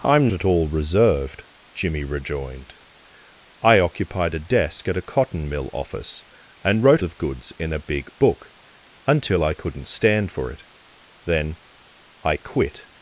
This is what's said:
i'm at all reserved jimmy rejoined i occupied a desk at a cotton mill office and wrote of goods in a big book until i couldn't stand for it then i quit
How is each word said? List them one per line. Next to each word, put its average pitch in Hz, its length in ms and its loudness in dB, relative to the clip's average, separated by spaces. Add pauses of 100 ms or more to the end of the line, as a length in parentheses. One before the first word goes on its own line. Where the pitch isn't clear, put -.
i'm 143 300 4
at 90 120 -4
all 85 240 4
reserved 78 760 0 (280)
jimmy 78 300 -4
rejoined 67 720 -8 (880)
i 113 160 8
occupied 87 560 0
a 80 40 -4
desk 80 500 -2
at 90 80 -2
a 92 40 -2
cotton 85 480 -2
mill 71 240 -4
office - 520 -8 (380)
and 107 200 2
wrote 139 200 6
of 85 160 -4
goods 67 400 -6
in 80 160 -4
a 78 60 -4
big 71 400 -6
book - 340 0 (540)
until 104 360 2
i 78 100 0
couldn't 71 340 -8
stand 107 440 2
for 64 200 -6
it - 140 -16 (600)
then 80 320 0 (640)
i 76 140 0
quit - 500 -4 (140)